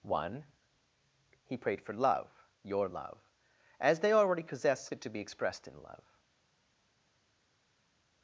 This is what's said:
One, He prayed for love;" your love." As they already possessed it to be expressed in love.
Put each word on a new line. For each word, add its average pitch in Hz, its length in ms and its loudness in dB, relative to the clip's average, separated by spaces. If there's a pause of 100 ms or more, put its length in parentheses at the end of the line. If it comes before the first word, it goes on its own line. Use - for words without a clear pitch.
One, 98 440 -2 (960)
He 127 140 -6
prayed 104 220 -2
for - 140 -10
love;" 104 380 0 (320)
your 98 260 0
love." 85 320 -8 (640)
As 160 180 4
they 208 140 4
already 185 320 4
possessed 135 500 0
it 127 120 -8
to 120 80 -8
be 107 100 -6
expressed - 480 -6
in 69 160 -16
love. - 300 -20 (2000)